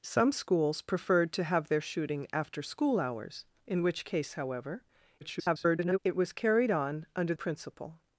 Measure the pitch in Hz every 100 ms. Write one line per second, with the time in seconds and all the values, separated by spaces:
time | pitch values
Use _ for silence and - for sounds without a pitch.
0 | - - 240 - - 175 151 151 - 180
1 | - 180 165 - 156 170 151 151 - -
2 | 151 147 143 156 151 - - - 294 226
3 | 127 117 104 - - _ - 180 175 170
4 | - 170 143 - 135 127 131 214 _ _
5 | _ _ - - 175 160 170 165 175 190
6 | 185 180 180 - 220 220 247 170 139 151
7 | 156 - 170 165 180 156 - - - 160
8 | _